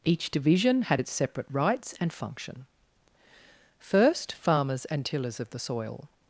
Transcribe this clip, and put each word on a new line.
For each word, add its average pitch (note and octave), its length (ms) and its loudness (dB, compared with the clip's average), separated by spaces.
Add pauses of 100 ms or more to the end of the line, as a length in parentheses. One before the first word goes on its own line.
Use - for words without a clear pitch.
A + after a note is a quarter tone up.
Each - 280 0
division F#3 520 4
had C#3 180 2
its B2+ 120 -4
separate - 400 -4
rights E3 480 -2
and E3+ 140 0
function. - 540 -12 (1120)
First, A#3+ 540 2
farmers C#3 520 0
and C#3+ 200 -4
tillers B2+ 360 -4
of A#2 100 -8
the B2+ 80 -10
soil. A#2 540 -8 (200)